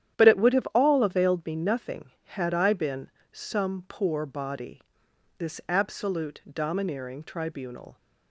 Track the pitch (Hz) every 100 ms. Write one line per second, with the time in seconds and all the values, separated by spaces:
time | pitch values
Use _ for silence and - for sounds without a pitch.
0 | _ - 220 190 233 254 - 240 294 285
1 | 208 180 185 180 165 160 175 240 - -
2 | - _ _ - 170 170 196 190 151 135
3 | - _ _ - - 214 190 190 180 -
4 | 185 151 151 143 139 135 123 139 _ _
5 | _ _ _ _ 165 - - 185 208 -
6 | 202 170 156 - - 147 151 185 196 139
7 | 127 131 160 170 160 143 127 123 98 -
8 | _ _ _